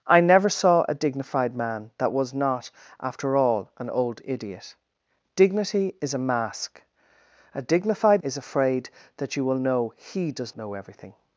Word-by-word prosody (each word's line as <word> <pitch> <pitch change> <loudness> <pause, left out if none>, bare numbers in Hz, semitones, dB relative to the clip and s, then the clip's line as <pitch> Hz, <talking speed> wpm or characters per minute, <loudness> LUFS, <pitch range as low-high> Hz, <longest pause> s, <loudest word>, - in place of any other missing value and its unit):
I 170 - +9
never 185 +4 +7
saw 175 -4 +5
a - - -1
dignified 135 -4 -2
man 115 -2 -5
that - - 0
was 135 -1 -2
not 135 -3 -2 0.3
after 135 +1 -2
all 115 -7 +2
an 125 - -8
old 120 -3 -2
idiot. 110 -8 -8 0.6
Dignity 195 0 +3
is 145 -1 -3
a 130 -1 -3
mask; 115 -4 -3 0.7
a 135 - -6
dignified 205 - +3
is 135 -1 -4
afraid 130 -2 -1 0.3
that 140 0 -5
you 140 - -1
will 130 0 0
know 125 -3 -1
he 175 -6 -5
does 125 -2 -8
know 105 -2 -9
everything. 100 0 -15
135 Hz, 160 wpm, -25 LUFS, 125-165 Hz, 0.7 s, I